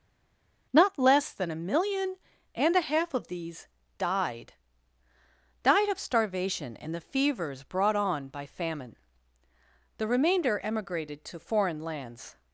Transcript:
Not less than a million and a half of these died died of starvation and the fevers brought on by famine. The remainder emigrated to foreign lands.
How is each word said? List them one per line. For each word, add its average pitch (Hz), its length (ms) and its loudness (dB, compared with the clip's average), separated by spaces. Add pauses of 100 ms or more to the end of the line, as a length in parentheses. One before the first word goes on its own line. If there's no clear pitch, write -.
(720)
Not 349 260 6
less 269 340 4
than 175 160 -4
a 165 200 -4
million 381 480 0 (360)
and 320 220 2
a 370 60 6
half 311 320 -2
of 196 140 -4
these 170 400 -8 (300)
died 175 560 -2 (1080)
died 381 260 4
of 403 100 -2
starvation 185 760 -2
and 156 180 -6
the 170 60 -4
fevers 190 640 -2
brought 202 340 0
on 160 320 -2
by 143 160 -10
famine. 156 520 -6 (1000)
The 220 100 -2
remainder 269 520 2
emigrated 175 680 -6
to 170 140 -12
foreign 185 420 0
lands. 139 560 -8 (160)